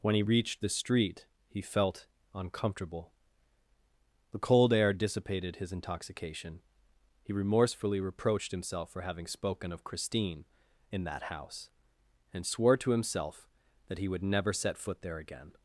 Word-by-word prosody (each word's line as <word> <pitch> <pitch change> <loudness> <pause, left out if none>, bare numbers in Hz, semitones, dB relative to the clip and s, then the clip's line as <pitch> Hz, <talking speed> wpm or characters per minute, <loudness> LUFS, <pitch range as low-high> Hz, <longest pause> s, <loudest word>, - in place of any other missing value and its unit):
When 105 0 +3
he 105 - +5
reached 115 +3 +3
the 105 - 0
street 115 -4 +2 0.2
he 100 - -6
felt 100 -1 0 0.3
uncomfortable. 90 -3 -5 1.2
The - - -6
cold 125 -1 +7
air 105 -3 +6
dissipated 95 -3 -3
his 95 -1 -7
intoxication; 85 -1 -8 0.6
he 100 - -6
remorsefully 105 0 +3
reproached 95 +3 -1
himself 90 -2 -5
for 95 - -9
having 90 -2 -7
spoken 90 -2 -4
of 85 - -14
Christine 95 -10 -2 0.5
in 95 -2 -2
that 85 -4 -6
house, - - -10 0.6
and 90 -1 -7
swore 120 +6 +6
to 130 0 -2
himself 115 -1 -1 0.4
that - - -6
he 100 +1 -2
would 95 0 -3
never 100 +1 +2
set - - 0
foot - - -6
there 80 - -7
again. 75 -1 -13
95 Hz, 145 wpm, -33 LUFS, 90-105 Hz, 1.2 s, cold